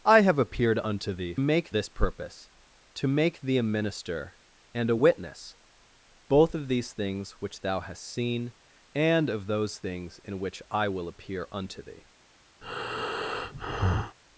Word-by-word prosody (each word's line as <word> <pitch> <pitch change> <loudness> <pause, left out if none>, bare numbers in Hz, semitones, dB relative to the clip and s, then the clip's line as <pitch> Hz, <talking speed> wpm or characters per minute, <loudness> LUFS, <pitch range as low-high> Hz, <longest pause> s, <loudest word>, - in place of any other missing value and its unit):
I 220 +1 +12
have 185 -8 +6
appeared 115 -2 +3
unto 105 -2 -2
thee 90 -2 -6
make 155 +5 +3
this 105 -2 -1
purpose, - - -5 0.5
to - - -1
make 155 +5 +3
thee 130 -1 +2
a - - +2
minister 105 -2 -3 0.3
and 120 0 0
a 115 - +4
witness, - - +2 0.7
both 160 +4 +7
of 145 -4 -5
these 125 -1 0
things 100 -2 -4
which 100 0 -9
thou 95 -2 -1
hast 90 0 -11
seen, 120 0 -3 0.4
and 160 +1 +4
of 105 -2 -4
those 105 -1 -1
things 90 -3 -8
in 100 -3 -8
which 95 -1 -6
I 105 -1 +2
will 90 -3 -4
appear 95 0 -8
unto 100 -1 -7
thee." 440 0 -18
110 Hz, 145 wpm, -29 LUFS, 100-135 Hz, 0.7 s, I